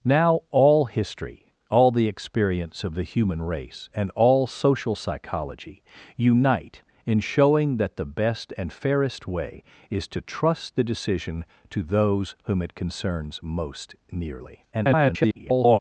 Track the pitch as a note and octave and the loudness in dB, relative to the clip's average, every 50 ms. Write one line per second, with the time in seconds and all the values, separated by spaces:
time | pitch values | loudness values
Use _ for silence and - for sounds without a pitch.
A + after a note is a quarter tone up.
0 | _ B2 C3+ D3+ E3+ E3+ E3 D#3+ _ _ - C3 C3 D3 D3+ D3+ C#3+ - - A2+ | _ 2 4 4 4 4 2 2 _ _ 2 6 6 8 6 6 4 2 0 -4
1 | G2+ - - - - B1 A#1 - _ _ _ _ _ _ G#2+ A#2 B2+ B2+ A#2 A#2+ | -4 -4 -6 -10 -12 -12 -12 -18 _ _ _ _ _ _ 4 6 6 6 6 4
2 | A2+ G#2+ G2 - - - - A#2 G#2 G2 F2+ F2 E2+ E2 - - - F#2 D#2 F2+ | 0 0 -2 -6 -16 -4 0 0 2 2 0 -2 -4 -6 -8 -8 -8 -6 -4 -4
3 | E2+ - - A#2+ A2+ F#2+ E2+ D#2+ E2 E2+ E2+ D2 C2 - - - - - - - | -6 -2 0 0 0 2 0 -2 -4 -4 -4 -6 -8 -12 -16 -20 -20 -10 -6 -6
4 | G2+ F#2 - A2+ A2+ B2 C3 C3+ C3 A#2+ - - - C#3 C#3 - - A#2+ G#2 - | -6 -4 0 2 4 4 4 4 0 -2 -6 0 2 2 2 2 -2 -6 -6 -4
5 | - G2+ D#2+ - - - - E2 D2+ C#2 B1 - - - G2 _ _ _ - - | -6 -8 -8 -8 -8 -8 -6 -6 -6 -8 -10 -14 -16 -18 -18 _ _ _ -20 -20
6 | - - _ - A#2+ B2 A#2 A#2+ C3 C#3 B2 F2 - - - - _ _ _ _ | -20 -18 _ 0 2 4 4 4 4 2 0 0 -4 -12 -20 -20 _ _ _ _
7 | _ - A2 A2 G2+ - - D3 C#3 C#3+ D3+ D3+ D3+ D3 C3 A2 G#2 F#2+ _ - | _ 0 0 0 0 0 2 4 4 6 4 2 0 0 0 -2 -2 -4 _ -8
8 | D#2+ D2 D2+ - G#2+ A2+ A2+ - - - - - F#2 E2 - - - C3+ C#3 C#3 | -8 -6 -4 -2 -2 -2 -2 -4 -10 -12 -8 -8 -8 -8 -8 -6 -4 -2 0 0
9 | C#3 B2+ - - - - F2+ E2+ D#2+ - - - _ _ - - _ _ G#2 G2 | 0 -2 -4 -8 -10 -6 -6 -4 -6 -6 -10 -16 _ _ -20 -20 _ _ -6 -6
10 | - - - F2+ - - - - - D3 - - - - _ - A#2 A2+ A#2 - | -6 -6 -8 -10 -8 -8 -6 0 0 0 0 0 -6 -8 _ -4 -2 -2 -4 -6
11 | - - G2 F2 - F#2 D#2+ E2+ E2+ _ _ _ _ _ - G#2+ E2+ D2+ G2 G#2 | -4 -4 -4 -4 -4 -6 -8 -8 -10 _ _ _ _ _ -6 -6 -4 0 0 2
12 | G#2+ G#2 G2+ G2+ G2 - - _ _ - G2+ F#2 F2 E2+ _ - F#2 E2+ - - | 2 2 2 -2 -2 -6 -10 _ _ -2 -2 -2 -2 -6 _ -8 -8 -6 -6 -6
13 | - G2 F2 E2 D2+ D2+ - - - E2 D#2+ F2 E2 C#2+ C2+ - - _ - _ | -6 -4 -4 -4 -6 -10 -12 -12 -10 -8 -6 -6 -6 -6 -10 -14 -18 _ -20 _
14 | _ _ - F2+ E2 D#2 C2+ B1+ - - - _ _ _ - A2 G#2 B2 B2+ - | _ _ -8 -8 -6 -8 -10 -12 -16 -18 -20 _ _ _ -4 -2 2 2 4 4
15 | D3 C3 - - - A2 - - - - B2+ B2+ B2 A#2+ A#2 G2+ | 4 2 2 2 0 0 0 -4 -2 -2 0 4 6 6 6 6